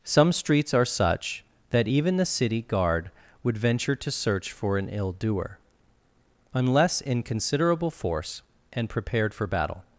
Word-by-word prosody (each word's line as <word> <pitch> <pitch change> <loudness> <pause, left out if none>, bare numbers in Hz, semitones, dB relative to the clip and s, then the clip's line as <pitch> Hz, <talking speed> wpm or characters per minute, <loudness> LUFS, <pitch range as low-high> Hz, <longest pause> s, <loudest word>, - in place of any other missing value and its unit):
Some 150 +4 +6
streets 150 -3 +2
are 125 -1 +5
such 125 0 0 0.3
that 120 -2 +3
even 150 +9 +2
the 185 - +3
city 120 -10 +1
guard 90 -4 -1 0.3
would 120 -3 0
venture 120 +5 +1
to 145 +2 -6
search 100 -7 -1
for 100 -2 -2
an 100 0 -4
ill 100 -2 -4
doer, 100 +1 -4 0.9
unless 130 +7 +4
in 125 -3 -2
considerable 165 +9 +1
force - - -5 0.3
and 115 -2 -4
prepared 110 -1 -1
for - - -4
battle. - - -3
120 Hz, 150 wpm, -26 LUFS, 110-145 Hz, 0.9 s, Some